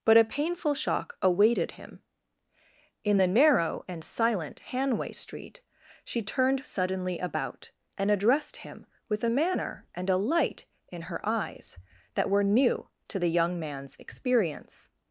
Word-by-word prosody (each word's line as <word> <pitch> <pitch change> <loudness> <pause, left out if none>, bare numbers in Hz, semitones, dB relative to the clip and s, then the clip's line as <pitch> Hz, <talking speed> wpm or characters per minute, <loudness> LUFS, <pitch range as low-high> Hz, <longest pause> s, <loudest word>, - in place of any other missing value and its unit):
But 225 0 +8
a 225 - +8
painful 300 +6 -1
shock 475 +10 -1
awaited 205 +6 +4
him. - - -13 1.0
In 205 -2 +3
the 190 -1 +5
narrow 230 - +4
and 170 -3 -7
silent 220 -10 0
Hanway 255 -2 -1
Street, - - -7 0.4
she 235 - -2
turned 260 +5 +1
suddenly 185 -1 -1
about 180 - -4 0.3
and 195 +1 +1
addressed 220 +9 +3
him - - -12 0.2
with 215 0 -2
a 230 - +3
manner 300 +10 0
and 185 +1 -5
a 185 - +4
light 270 - 0 0.2
in 175 -2 -8
her 170 +3 -6
eyes 220 - -2 0.4
that - - +1
were 200 +1 +3
new 230 +6 +3 0.2
to 195 - -3
the 175 -1 +1
young 170 +1 +1
man's 140 -3 -5
experience. 230 - -1
210 Hz, 145 wpm, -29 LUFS, 180-250 Hz, 1.0 s, But